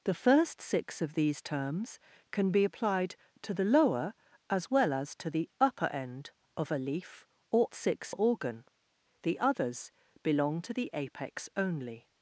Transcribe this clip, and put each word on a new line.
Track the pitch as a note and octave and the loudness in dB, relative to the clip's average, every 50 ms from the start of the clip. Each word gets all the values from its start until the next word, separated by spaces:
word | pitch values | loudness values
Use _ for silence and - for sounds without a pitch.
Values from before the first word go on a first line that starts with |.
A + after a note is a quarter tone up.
| _ | _
The | G3+ | -2
first | F3 - - B3 C4+ D4+ E4 - - - | -2 2 6 6 8 8 6 2 -2 -14
six | - - - F3 - - - - | -6 -2 -2 -2 -2 -4 -4 -4
of | E3+ D3 D#3 | -4 -2 0
these | D#3+ D3+ D3+ D3 - | 2 2 2 0 -2
terms | _ - D3+ C#3+ C3+ C#3 D3+ F#3 A3+ - - - _ - - - _ _ | _ -6 -4 -4 -2 -2 -4 -4 -6 -8 -10 -20 _ -20 -20 -20 _ _
can | - G#3 G3 F#3+ | -2 0 0 4
be | F3 G3+ | 4 4
applied | G3 F#3+ - - A#3 G#3+ F#3+ F#3 F#3 F#3 - _ _ _ _ _ | 2 2 0 -2 -2 0 0 0 -2 -4 -6 _ _ _ _ _
to | - - | -8 -6
the | F#3+ F3+ F#3+ | -4 -2 2
lower | G3+ B3 D4+ D#4+ A#3 C#3 A#2+ C3+ G3 - _ _ _ _ _ _ _ | 4 6 6 6 6 2 0 -2 -4 -6 _ _ _ _ _ _ _
as | G3 F#3 F3 - | -2 -2 0 2
well | C4 C4+ B3 D#3+ | 2 2 4 4
as | C3+ C3+ C#3+ - - | 2 -2 -2 -6 -8
to | _ - E3 | _ -8 -4
the | D3 D#3+ E3 _ _ _ | -2 -2 -4 _ _ _
upper | C4+ C4+ - - F3+ | 2 2 2 -2 -2
end | - - C#3 C3 B2 B2 C3+ C#3+ - _ _ _ _ _ | -2 -2 -4 -6 -6 -10 -12 -14 -16 _ _ _ _ _
of | - D#3 - | -6 -2 -2
a | D#3+ C#3 | -2 -2
leaf | C3 C3+ C#3+ F3+ - - - - - _ _ _ _ _ | -2 -2 -4 -4 -6 -10 -20 -20 -20 _ _ _ _ _
or | - A3+ A#3+ - - | 2 2 2 2 -2
six | - - G3 - - - - | -2 -2 -2 -2 -2 -6 -10
organ. | - - G#3 A#3 A#3+ - - B2+ A2+ A2+ - _ _ _ _ _ _ _ _ _ _ _ | -4 0 2 2 2 0 -2 -6 -6 -6 -14 _ _ _ _ _ _ _ _ _ _ _
The | - E3 F#3 - | -2 -2 -2 2
others | A#3 C4+ C4+ - D3 B2 A#2+ - - - _ _ _ _ _ _ | 0 0 2 0 -2 -4 -4 -8 -12 -16 _ _ _ _ _ _
belong | _ D#3+ D3+ C#3+ C#3+ D3 D3+ E3+ | _ 0 2 2 2 0 -2 -4
to | E3+ - | -6 -6
the | A3+ B3 B3 - | -6 -4 -4 -4
apex | - D3+ C#3+ C3 _ - C3+ - _ - - - _ | -6 -6 -8 -8 _ -10 -10 -10 _ -12 -14 -8 _
only. | G3+ G3 F#3 E3+ D3 B2+ A#2+ A2+ A#2 _ _ _ _ | -4 -2 -2 -2 -4 -6 -8 -10 -14 _ _ _ _